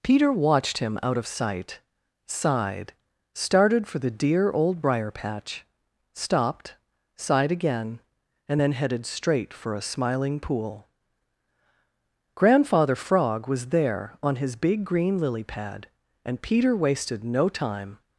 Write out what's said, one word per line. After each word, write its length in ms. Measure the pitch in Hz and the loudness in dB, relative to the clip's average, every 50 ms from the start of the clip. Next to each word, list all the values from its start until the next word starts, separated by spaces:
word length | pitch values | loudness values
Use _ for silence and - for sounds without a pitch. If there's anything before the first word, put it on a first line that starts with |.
| - | 4
Peter 280 | - 254 285 294 285 | 4 4 6 6 4
watched 480 | 269 190 143 151 151 135 - - - - | 2 2 4 4 4 4 2 0 -4 -2
him 180 | 131 110 110 - - | -2 -2 -2 -2 -2
out 140 | 123 127 | 0 0
of 100 | 120 113 | -2 -4
sight, 520 | - - - 123 107 98 90 92 - - - _ _ _ _ _ _ _ _ _ | -6 -4 -2 -2 -2 -2 -4 -8 -10 -16 -20 _ _ _ _ _ _ _ _ _
sighed, 680 | - - - - 160 139 120 104 98 98 95 92 - - _ _ _ _ _ _ _ _ | -12 -8 -2 0 2 2 2 0 -2 -4 -6 -10 -12 -16 _ _ _ _ _ _ _ _
started 540 | - - - - 185 202 208 226 233 208 | -8 -2 4 6 6 6 6 4 2 0
for 120 | - - 147 | -2 -6 -2
the 120 | 120 127 | -2 -2
dear 400 | 110 107 147 143 160 180 196 202 | -2 0 2 2 2 2 2 2
Old 300 | - 151 156 175 185 165 | 2 2 2 2 0 0
Briar 320 | 147 139 127 113 107 107 | 0 0 0 0 -2 -6
patch, 540 | - - - 104 107 104 _ - - - _ _ _ _ _ _ _ _ _ _ _ | -8 -8 -8 -6 -6 -8 _ -12 -14 -14 _ _ _ _ _ _ _ _ _ _ _
stopped, 600 | - - - 190 147 117 123 - - - - - _ _ _ _ _ _ _ _ | -12 -2 0 2 2 2 0 -2 -6 -16 -20 -20 _ _ _ _ _ _ _ _
sighed 340 | - - - 147 135 135 147 | -14 -2 0 2 2 2 0
again, 480 | 180 175 175 151 123 113 110 110 113 113 _ _ _ _ _ _ _ _ _ | -2 0 0 -2 -2 -2 -4 -6 -8 -12 _ _ _ _ _ _ _ _ _
and 140 | - 143 151 | -2 0 2
then 140 | 143 143 143 | 2 2 2
headed 320 | 123 147 127 127 117 117 | 0 0 -2 -2 -4 -4
straight 480 | - - - - 170 156 127 98 _ - | -8 -10 -4 -2 0 0 0 -2 _ -12
for 200 | - - 113 104 | -10 -6 -6 -6
a 60 | 101 | -4
Smiling 580 | - - - - 127 120 127 135 135 139 143 147 | -6 -8 -4 -2 -2 -2 0 -2 -2 -2 -4 -6
Pool. 460 | - - 147 117 110 107 104 104 - _ _ _ _ _ _ _ _ _ _ _ _ _ _ _ _ _ _ _ _ _ _ _ _ _ _ _ _ _ _ | -4 -4 -4 -2 -4 -6 -10 -12 -18 _ _ _ _ _ _ _ _ _ _ _ _ _ _ _ _ _ _ _ _ _ _ _ _ _ _ _ _ _ _
Grandfather 600 | - 185 214 254 285 277 - - 165 151 135 127 | 4 6 6 8 6 6 4 4 4 4 4 0
Frog 520 | - - - 190 190 147 117 110 110 113 | -2 0 0 2 2 4 2 0 -2 -2
was 200 | 127 135 127 123 | -4 -4 -4 -2
there 480 | 127 151 170 151 123 104 95 98 110 - _ | 0 0 2 2 2 -2 -4 -6 -10 -12 _
on 140 | - 143 139 | -2 -2 -2
his 200 | 123 139 131 120 | 0 -4 -6 -4
big 300 | 117 - 165 208 214 202 | -2 0 0 0 -2 -2
green 340 | - 175 170 170 185 196 | -2 0 0 2 0 0
lily 260 | 185 160 135 117 113 107 | 0 0 -2 -2 -4 -8
pad, 440 | - - 107 104 101 98 101 104 _ _ _ _ _ _ _ _ | -8 -10 -8 -8 -8 -10 -14 -16 _ _ _ _ _ _ _ _
and 160 | 123 127 - | -8 -8 -6
Peter 340 | - - 220 233 247 254 240 | -2 0 2 2 4 2 2
wasted 480 | 202 160 139 139 - - - 123 101 110 | 2 2 2 2 0 -2 -8 -8 -6 -4
no 240 | 117 120 131 160 | -2 0 2 2
time. 520 | 196 - - 147 113 101 101 98 98 101 - _ _ _ | 0 0 -2 -4 -4 -4 -6 -10 -12 -16 -20 _ _ _